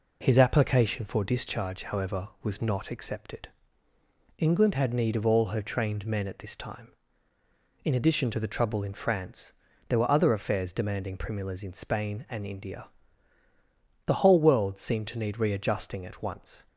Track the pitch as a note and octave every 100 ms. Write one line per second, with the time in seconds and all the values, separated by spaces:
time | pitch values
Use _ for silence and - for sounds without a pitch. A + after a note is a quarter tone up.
0 | _ _ - B2 B2+ - C3 B2+ A2+ -
1 | G#2+ A2 G2+ B2+ - - F#2+ F#2+ - G2+
2 | F#2 G2 G2 _ A2 G2+ A2+ G2 - B2
3 | - - - - - _ _ _ _ _
4 | _ _ _ _ D#3 E3+ G#3+ C3+ C3 B2
5 | A2+ A2 A2 A2+ G#2 A2 G#2 - A2 G#2
6 | G#2+ G#2+ G2 - - - A2+ G#2+ A2+ _
7 | _ _ _ _ _ _ _ _ - B2+
8 | C#3+ D#3 B2 A2 G#2+ - A#2 A2 G2+ F#2+
9 | - G2+ F2+ - - _ _ _ _ A#2+
10 | A#2 D3 E3 G#2+ - G2+ F#2 - G#2 G2+
11 | F#2+ F#2+ - G#2 F#2+ F#2+ G2 F#2 - A2
12 | G#2 G#2 - A2 G2+ G2 G2 - - _
13 | _ _ _ _ _ _ _ _ _ _
14 | - C3+ G3 F3+ D#3 B2+ G2 G2 - A2
15 | G#2+ A#2 G#2+ G#2+ G#2+ G2+ B2 G#2 - G2
16 | F2+ - G#2 F2 - - -